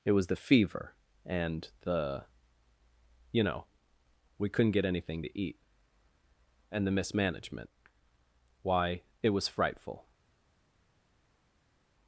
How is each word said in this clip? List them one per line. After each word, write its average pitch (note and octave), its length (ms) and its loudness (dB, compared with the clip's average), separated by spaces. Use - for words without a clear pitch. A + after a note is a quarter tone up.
It G#2 100 2
was G2 140 4
the F#2 80 0
fever - 580 2
and E2 420 -4
the D2+ 400 -2
you A#2 100 2
know, D2+ 220 -4
we G#2 100 -2
couldn't A2+ 220 4
get F#2+ 140 2
anything E2+ 380 -4
to - 180 -10
eat. F2 180 -6
And G2+ 160 0
the F#2+ 40 2
mismanagement. F#2 800 -2
Why, F2+ 400 0
it A2+ 80 4
was G2 180 0
frightful." - 600 -4